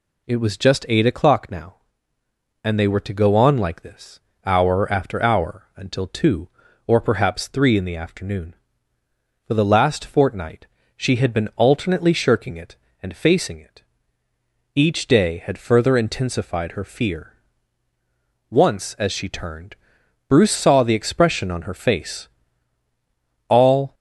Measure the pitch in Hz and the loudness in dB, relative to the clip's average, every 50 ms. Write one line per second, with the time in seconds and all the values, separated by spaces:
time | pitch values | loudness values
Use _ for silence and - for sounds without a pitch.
0 | _ _ _ _ _ - 120 117 117 107 98 - - 131 135 - - - 113 110 | _ _ _ _ _ -6 -4 -2 -2 -4 -4 2 2 2 2 2 0 0 0 2
1 | 110 123 - - - 156 127 113 - - 98 82 78 98 _ _ _ _ _ _ | 2 2 0 2 2 2 2 2 -2 -10 -12 -12 -12 -16 _ _ _ _ _ _
2 | _ _ _ _ _ _ _ _ _ _ _ _ - 113 107 104 104 101 98 101 | _ _ _ _ _ _ _ _ _ _ _ _ -4 -4 0 2 2 2 0 -2
3 | - - 104 101 104 104 101 107 120 143 147 123 98 85 90 - - - - _ | -4 -4 -2 2 2 4 4 6 4 4 2 0 -2 -4 -6 -10 -18 -20 -20 _
4 | - - - _ _ _ _ _ _ 95 92 92 90 92 92 95 104 - 101 95 | -20 -20 -20 _ _ _ _ _ _ 0 2 2 4 4 2 0 0 -2 -2 -6
5 | 87 - - 101 - 117 113 98 82 - - 101 _ _ _ - 98 95 - 98 | -4 -6 -6 -2 0 0 0 0 -2 -4 -10 -16 _ _ _ -18 -16 -12 -8 -10
6 | 95 - - - - 160 107 80 85 _ _ _ _ _ _ _ _ - 113 117 | -10 -10 -6 -2 0 0 0 -2 -6 _ _ _ _ _ _ _ _ 0 0 0
7 | - - 113 95 104 95 - - - - - 135 139 131 110 101 92 90 85 80 | 2 -2 0 0 0 -2 -2 -4 -14 -10 -4 0 2 2 2 2 -2 -4 -8 -10
8 | 82 - _ - 95 98 101 95 82 85 87 _ _ _ _ _ _ _ _ _ | -12 -14 _ -14 -8 -8 -6 -6 -8 -10 -16 _ _ _ _ _ _ _ _ _
9 | _ _ _ _ _ _ _ _ _ _ 117 107 104 101 104 107 131 151 147 - | _ _ _ _ _ _ _ _ _ _ -2 0 2 4 4 4 2 2 -2 -8
10 | - - - 147 139 127 113 95 85 78 - _ - _ _ _ _ _ _ _ | -14 -2 2 2 2 2 0 -6 -12 -12 -14 _ -20 _ _ _ _ _ _ _
11 | - - 131 113 135 123 110 113 107 - _ - 117 127 147 - - 180 185 - | -2 -2 0 0 0 0 0 -2 -4 -4 _ 2 2 2 2 2 0 -4 -4 0
12 | 170 170 170 - - 135 117 - - - 85 82 87 _ - _ _ _ _ _ | 2 0 0 2 2 2 0 0 0 -14 -14 -14 -16 _ -20 _ _ _ _ _
13 | - 95 92 - - 160 185 180 - - 85 78 76 _ _ - _ _ _ _ | -14 -14 -14 -2 2 2 2 2 -2 -8 -14 -16 -20 _ _ -20 _ _ _ _
14 | _ _ _ _ _ _ _ _ _ _ _ _ _ _ _ 139 147 170 - - | _ _ _ _ _ _ _ _ _ _ _ _ _ _ _ 0 0 0 0 -4
15 | - - 131 110 92 85 85 87 - - 95 - - - 120 120 120 131 131 120 | 0 2 2 4 4 0 -4 -8 -10 -12 -12 -12 -2 2 2 2 4 2 0 0
16 | 113 107 - - 131 123 - 117 95 _ - 85 87 85 - 101 95 - - - | -2 -4 -4 -6 -6 -4 -4 -6 -8 _ -6 -6 -6 -6 -10 -12 -12 -14 -6 -4
17 | 123 101 82 76 - - _ _ _ _ _ _ _ _ _ _ _ _ _ _ | -4 -4 -4 -6 -12 -20 _ _ _ _ _ _ _ _ _ _ _ _ _ _
18 | _ _ _ _ _ _ _ _ _ _ 110 131 180 165 107 95 - - - - | _ _ _ _ _ _ _ _ _ _ 2 2 2 2 0 -4 -10 -14 -8 -6
19 | 107 95 - - - 92 - - - 85 80 80 87 95 - _ _ _ _ _ | -6 -4 -4 -6 -10 -10 -10 -12 -12 -12 -14 -16 -18 -20 -20 _ _ _ _ _
20 | _ _ _ _ _ _ 135 151 214 208 - - - 175 143 135 123 117 113 107 | _ _ _ _ _ _ 4 4 4 4 0 0 2 4 4 4 4 2 -2 -2
21 | - - - - 170 170 - - - 92 87 85 - 101 90 - - 127 107 76 | -4 -8 0 0 0 0 0 -4 -6 -6 -6 -8 -8 -12 -14 -4 -2 -2 -2 -2
22 | - - - - - _ _ _ _ _ _ _ _ _ _ _ _ _ _ _ | -4 -12 -14 -14 -16 _ _ _ _ _ _ _ _ _ _ _ _ _ _ _
23 | _ _ _ _ _ _ _ _ _ _ 113 120 127 131 135 139 139 135 _ _ | _ _ _ _ _ _ _ _ _ _ 4 4 6 4 4 0 -2 -6 _ _